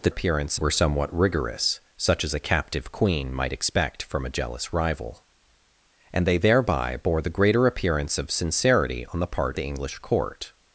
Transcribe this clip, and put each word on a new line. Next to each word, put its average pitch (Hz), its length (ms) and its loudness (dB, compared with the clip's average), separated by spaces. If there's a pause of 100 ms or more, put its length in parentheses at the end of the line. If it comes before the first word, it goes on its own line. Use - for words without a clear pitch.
The - 60 2
appearance 76 500 -2
were 76 140 0
somewhat 73 440 2
rigorous, 82 640 0 (160)
such - 280 0
as 78 100 -4
a 73 60 -2
captive - 520 -2
queen 73 420 0
might 65 200 -2
expect - 500 -2
from 67 220 -4
a 64 40 -6
jealous 60 440 -6
rival; 80 500 -2 (880)
and 87 140 2
they 87 120 4
thereby 82 600 2
bore 80 240 0
the 80 80 -4
greater 107 380 4
appearance 76 500 0
of 76 140 -6
sincerity 80 840 0
on 85 60 -2
the 87 80 0
part 67 300 -2
the 78 80 -4
English 69 360 -6
court. - 520 -4 (220)